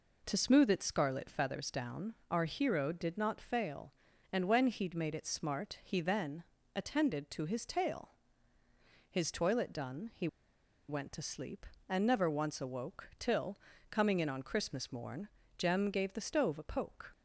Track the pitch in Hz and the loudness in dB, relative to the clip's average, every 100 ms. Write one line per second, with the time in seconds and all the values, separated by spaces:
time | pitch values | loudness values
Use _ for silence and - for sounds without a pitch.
0 | _ _ - 202 - 269 247 185 - - | _ _ -2 -2 8 8 8 4 0 2
1 | 139 131 - - 135 139 - 135 120 127 | 2 0 -6 -2 -2 -2 -4 -6 -6 -6
2 | 208 - _ 175 165 - 277 165 139 170 | -8 -10 _ 0 0 0 2 2 0 0
3 | 170 170 214 - - 240 185 139 147 _ | -4 0 -2 -2 -2 -2 -2 -6 -12 _
4 | _ _ _ 190 180 233 262 - 185 165 | _ _ _ -2 4 6 4 2 -2 0
5 | 156 156 - - 156 139 208 - - 185 | -2 -4 -6 -4 -2 -2 -6 -12 -2 0
6 | 160 214 151 156 - _ _ - - 294 | 2 0 -2 -6 -12 _ _ -8 -2 2
7 | 302 151 147 - 156 233 - 349 349 - | 2 2 -4 -4 -2 -2 -2 0 0 -2
8 | - _ _ _ _ _ _ _ - - | -12 _ _ _ _ _ _ _ -20 -20
9 | _ 185 160 - 175 240 - - 131 135 | _ -2 -2 0 2 2 -2 -4 -6 -6
10 | 226 - 165 _ _ _ _ _ - 143 | -10 -4 -4 _ _ _ _ _ -6 -6
11 | 139 - 151 - 135 - - - - 190 | -6 -8 -8 -8 -8 -10 -14 -18 -2 2
12 | 214 247 170 147 151 - 131 127 139 - | 4 4 4 2 -2 -2 -6 -4 -6 -10
13 | - - - 202 135 202 - - - - | -18 -6 0 0 0 -8 -18 -20 -6 2
14 | 208 185 151 135 135 110 - 131 - 120 | 4 4 0 -4 -2 -2 -2 -6 -6 -8
15 | 117 127 208 - _ - 175 185 202 196 | -6 -8 -10 -16 _ -2 0 2 2 0
16 | 190 - - 302 220 151 - 277 202 - | -2 -4 0 2 2 0 -4 -4 -4 -10
17 | - - | -20 -18